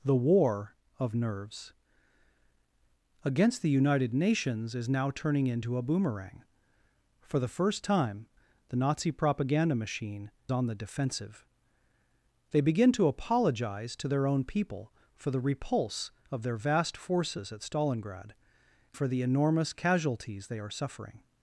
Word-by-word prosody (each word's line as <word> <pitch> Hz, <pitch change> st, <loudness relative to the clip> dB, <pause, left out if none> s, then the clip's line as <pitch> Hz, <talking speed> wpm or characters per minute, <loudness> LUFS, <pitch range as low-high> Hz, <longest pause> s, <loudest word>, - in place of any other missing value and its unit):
The 135 Hz, -1 st, +4 dB
"War 120 Hz, -, +4 dB, 0.2 s
of 125 Hz, -4 st, -3 dB
Nerves" 110 Hz, -3 st, -5 dB, 1.5 s
against 200 Hz, -, +3 dB
the 165 Hz, -, +2 dB
United 135 Hz, -3 st, +3 dB
Nations 130 Hz, -, +1 dB
is 120 Hz, -1 st, -5 dB
now 135 Hz, +1 st, +1 dB
turning 145 Hz, -1 st, 0 dB
into 120 Hz, 0 st, -2 dB
a 125 Hz, -, -2 dB
boomerang. 130 Hz, -, -2 dB, 0.8 s
For -, -, -2 dB
the 125 Hz, -5 st, -1 dB
first 200 Hz, -, 0 dB
time, 125 Hz, -, 0 dB, 0.4 s
the 125 Hz, -, -3 dB
Nazi 150 Hz, +6 st, +1 dB
propaganda 150 Hz, +1 st, +2 dB
machine 105 Hz, -1 st, -6 dB, 0.2 s
on 125 Hz, 0 st, +1 dB
the 115 Hz, -2 st, -3 dB
defensive. 110 Hz, -1 st, -5 dB, 1.1 s
They 150 Hz, -, +5 dB
begin 165 Hz, -, +6 dB
to 205 Hz, -10 st, +4 dB
apologize 120 Hz, -, 0 dB
to 140 Hz, -, -5 dB
their 140 Hz, -1 st, +2 dB
own 140 Hz, -1 st, +2 dB
people 135 Hz, -, -5 dB, 0.2 s
for 145 Hz, -, -4 dB
the 130 Hz, -, 0 dB
repulse 140 Hz, +1 st, -2 dB, 0.2 s
of 135 Hz, -4 st, -5 dB
their 120 Hz, -1 st, -3 dB
vast 150 Hz, +8 st, +1 dB
forces 175 Hz, -, -2 dB
at 110 Hz, -1 st, -13 dB
Stalingrad, 110 Hz, -9 st, -3 dB, 0.6 s
for 140 Hz, -, -1 dB
the 130 Hz, 0 st, -1 dB
enormous 150 Hz, +5 st, +3 dB
casualties 120 Hz, -, -1 dB
they 115 Hz, -3 st, -7 dB
are 105 Hz, 0 st, -9 dB
suffering. -, -, -9 dB
130 Hz, 135 wpm, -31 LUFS, 115-150 Hz, 1.5 s, begin